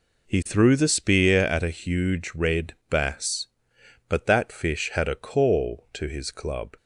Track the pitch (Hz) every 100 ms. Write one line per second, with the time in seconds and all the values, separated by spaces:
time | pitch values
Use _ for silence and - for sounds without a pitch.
0 | _ _ _ 95 - 104 117 135 151 -
1 | - 95 92 95 95 82 85 80 90 90
2 | 92 92 87 82 82 80 82 - _ 78
3 | 69 - - - - _ _ _ - _
4 | _ 82 - 110 - - 82 76 - -
5 | 80 67 - 143 135 85 62 58 _ -
6 | 71 71 67 - 80 65 55 -